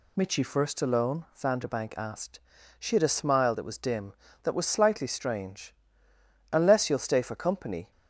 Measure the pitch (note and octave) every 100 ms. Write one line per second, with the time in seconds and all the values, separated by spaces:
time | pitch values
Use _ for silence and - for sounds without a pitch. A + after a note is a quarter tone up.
0 | _ - F#3 - B2+ C#3 D3 - C3+ A#2+
1 | A#2+ D#3+ - - C3+ B2+ B2 A#2 A2 -
2 | A2 G#2+ - - _ _ - _ - A3+
3 | D#3 - D3 C3+ B2 A2 E2+ - C3 A2
4 | G2 - - _ - E3+ E3+ - G#3+ G#3+
5 | C3 - C3 A2 F#2+ G2 - _ _ _
6 | _ _ _ _ _ D#3 F3 G#3+ - C#3
7 | - C3+ A#2+ A2+ E3+ G3 A#2 E2+ - _